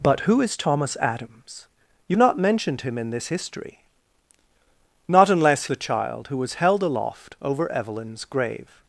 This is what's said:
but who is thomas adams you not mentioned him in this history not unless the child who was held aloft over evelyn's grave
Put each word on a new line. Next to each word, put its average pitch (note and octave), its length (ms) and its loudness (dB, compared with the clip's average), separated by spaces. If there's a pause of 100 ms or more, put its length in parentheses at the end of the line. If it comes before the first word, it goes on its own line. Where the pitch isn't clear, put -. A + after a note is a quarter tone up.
but C#3 180 4
who A#3 200 2
is A#3 160 -2
thomas C#3+ 420 -2
adams A#2 680 -6 (400)
you F#3 100 0
not A#3+ 220 4
mentioned F#3+ 440 0
him A#2+ 160 -6
in A#2 120 -6
this A#2 200 -6
history - 520 -10 (1300)
not F#3+ 220 8
unless D#3 360 4
the C3+ 100 -2
child A#2 520 -4
who C3+ 100 -6
was B2+ 160 -4
held F#3+ 300 2
aloft A2+ 580 -6
over C#3 300 -4
evelyn's A2 520 -8
grave A#2 460 -6 (180)